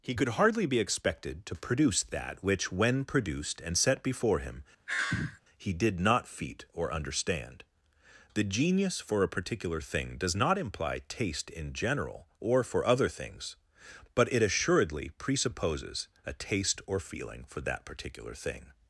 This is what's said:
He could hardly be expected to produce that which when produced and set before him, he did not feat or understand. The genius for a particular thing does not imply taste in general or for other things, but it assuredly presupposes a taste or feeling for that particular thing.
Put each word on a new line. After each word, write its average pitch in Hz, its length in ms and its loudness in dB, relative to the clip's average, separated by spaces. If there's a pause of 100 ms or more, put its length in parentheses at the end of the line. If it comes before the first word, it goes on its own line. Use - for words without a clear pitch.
He 127 120 -4
could 127 140 2
hardly 214 360 4
be 131 140 4
expected 87 640 -2
to - 100 -6
produce 127 460 4
that 69 420 -6
which 95 280 2
when 120 340 2
produced 76 560 -2
and 85 160 -2
set 131 240 2
before 117 380 2
him, 65 240 -8 (960)
he 98 160 -2
did 92 260 2
not 110 260 4
feat - 460 -10
or 82 200 -2
understand. 69 720 -4 (720)
The 104 100 2
genius 175 540 2
for 104 240 2
a 90 60 4
particular 90 540 -4
thing 64 340 -4
does 85 180 0
not 143 220 4
imply 80 520 -4
taste - 420 -4
in 73 240 -8
general 87 520 -2 (140)
or 120 240 4
for - 220 0
other 123 240 4
things, - 460 -12 (580)
but 120 180 6
it 120 100 6
assuredly 95 760 2
presupposes - 880 -2 (160)
a - 80 -8
taste - 540 -2
or 95 120 0
feeling 62 460 -8
for - 160 -8
that 64 260 -4
particular 57 500 -12
thing. - 360 -10 (200)